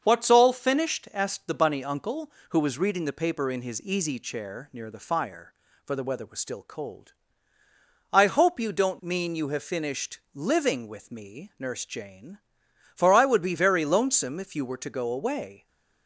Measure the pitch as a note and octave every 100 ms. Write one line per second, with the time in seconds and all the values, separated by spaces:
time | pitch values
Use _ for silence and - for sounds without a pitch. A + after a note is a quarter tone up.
0 | G#3 A#3+ - A#3+ B3+ B3 C4 C4+ D#4+ -
1 | - G3 G3 - - C#3+ D#3+ C#3+ C3+ C#3+
2 | G#3 D4+ - _ _ E3 D3 B2+ G3+ F3+
3 | D3+ - E3 D#3 C3+ B2+ B2 A2 G3 G3
4 | D#3 B2 - A#2+ G2+ G#2 C#3+ A#2+ A2 G#2
5 | - E3 A#2+ E2+ E2+ _ _ _ - C3+
6 | B2+ A#2+ G#2+ - - A2+ - - C3+ F#2+
7 | G2+ _ _ _ _ _ _ _ _ _
8 | _ F#3+ G3+ F3+ F4 F4 A3+ E3+ F#3+ E3+
9 | F3 F3+ F3 E3 C#3+ D3 - F3 D3+ C3+
10 | - - _ C#3 E3+ E4 C#4+ C#3 A2 G#2+
11 | - A#2 G2+ A2+ G3+ _ C3 A#2 - A#2+
12 | G2+ F#2+ B2+ G3+ _ _ _ _ _ -
13 | F3 G#3 C4+ A3+ F3+ E3 F#3+ F3+ D3+ F#3
14 | C4 - B2+ D#3+ F#3+ D#3 B2 B2+ C#3+ C3
15 | A#2+ B2+ G#3+ C#4+ G2 G2+ _ _ _ _